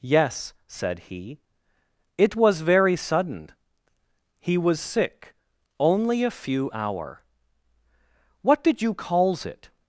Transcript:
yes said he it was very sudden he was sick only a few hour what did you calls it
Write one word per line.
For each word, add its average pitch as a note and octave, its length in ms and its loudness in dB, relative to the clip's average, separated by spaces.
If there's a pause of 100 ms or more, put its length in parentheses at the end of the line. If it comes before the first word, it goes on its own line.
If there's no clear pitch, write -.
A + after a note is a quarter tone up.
yes C#3 520 0 (140)
said F2+ 320 -6
he F#2+ 400 -12 (760)
it G#3 180 2
was G#3+ 280 4
very F3+ 340 4
sudden D#3 560 -4 (840)
he F3+ 180 -2
was E3+ 240 2
sick - 540 -4 (440)
only A3+ 460 2
a A#3+ 60 -2
few C3+ 420 -4
hour F#2+ 500 -6 (1200)
what C#4+ 220 2
did D4+ 180 2
you A3 120 0
calls F3+ 500 0
it - 260 -12 (180)